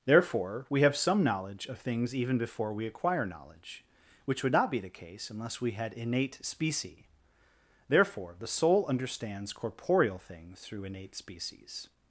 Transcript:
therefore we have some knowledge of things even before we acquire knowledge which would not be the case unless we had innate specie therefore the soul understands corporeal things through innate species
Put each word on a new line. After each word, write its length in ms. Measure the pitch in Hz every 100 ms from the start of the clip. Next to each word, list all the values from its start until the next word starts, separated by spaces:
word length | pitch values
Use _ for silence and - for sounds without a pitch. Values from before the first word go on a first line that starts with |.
therefore 600 | - 160 175 110 92 113 131
we 120 | 139
have 140 | 143
some 280 | 139 175 208
knowledge 440 | 143 98 95 98 -
of 100 | 127
things 380 | 127 117 120
even 220 | 131 123 127
before 360 | 113 - 107
we 140 | 107 113
acquire 380 | - 175 180
knowledge 600 | 101 80 71 82 - - _ _ _ _
which 180 | - 131
would 80 | 131
not 200 | 156 240
be 80 | 120
the 100 | 92
case 400 | - 85 101 -
unless 320 | 107 117 -
we 100 | 123
had 220 | 104 113
innate 460 | 117 117 123 135 -
specie 640 | - - 156 147 90 82 - _ _ _ _ _ _ _ -
therefore 480 | 151 190 - 90 87
the 80 | 113
soul 380 | - 160 196 190
understands 640 | 127 127 - 113 101 101
corporeal 640 | - 113 - - 185 117 92
things 440 | - 85 85 92
through 240 | - 107
innate 300 | 98 95 95
species 720 | - - 85 - - - - - _ _